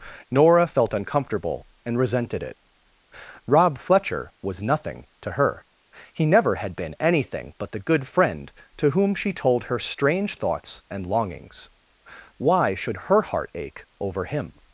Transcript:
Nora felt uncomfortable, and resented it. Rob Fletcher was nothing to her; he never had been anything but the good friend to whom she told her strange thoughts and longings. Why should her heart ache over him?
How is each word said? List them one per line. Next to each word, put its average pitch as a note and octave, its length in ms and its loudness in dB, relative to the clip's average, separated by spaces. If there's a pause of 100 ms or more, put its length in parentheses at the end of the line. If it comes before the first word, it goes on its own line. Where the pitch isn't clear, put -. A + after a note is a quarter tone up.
(300)
Nora E3 340 8
felt A#2+ 300 2
uncomfortable, G2+ 720 -2 (180)
and A#2 100 -4
resented A#2+ 460 0
it. C2+ 160 -10 (880)
Rob D3+ 320 4
Fletcher F3+ 640 0
was F#2+ 180 -6
nothing F2+ 460 -4 (160)
to F#2 120 -8
her; C3 300 0 (480)
he - 140 0
never D#3 300 4
had F#2 200 -6
been D#2+ 240 -6
anything C#3 600 0
but - 120 -6
the G#2+ 80 -8
good C#3+ 280 0
friend F2 440 0 (260)
to D3 120 2
whom G3 240 2
she - 180 -4
told B2 340 0
her B2 120 -2
strange F3 640 -2
thoughts E2 500 -4
and G2 160 -8
longings. F2+ 640 -6 (680)
Why C#3 360 2
should G#2 220 -4
her G3+ 240 2
heart D#2+ 340 -4
ache D2+ 300 -10 (160)
over F#2+ 240 -4
him? B2 300 -6 (200)